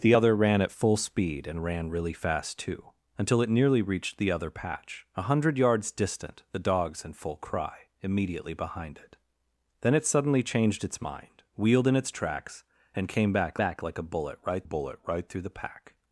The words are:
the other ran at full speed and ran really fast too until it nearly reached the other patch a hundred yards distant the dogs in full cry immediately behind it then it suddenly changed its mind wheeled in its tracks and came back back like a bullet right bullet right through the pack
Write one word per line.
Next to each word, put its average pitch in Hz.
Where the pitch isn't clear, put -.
the 117
other 113
ran 104
at 95
full 107
speed 85
and 82
ran 85
really 85
fast 80
too -
until 117
it 113
nearly 123
reached 95
the 95
other 82
patch -
a 92
hundred 143
yards 117
distant -
the 92
dogs 90
in 82
full -
cry -
immediately 90
behind 80
it -
then 120
it 156
suddenly 143
changed 110
its -
mind -
wheeled 123
in 135
its 131
tracks -
and 92
came 104
back 92
back 98
like -
a 85
bullet 82
right 90
bullet 76
right 85
through 92
the 92
pack -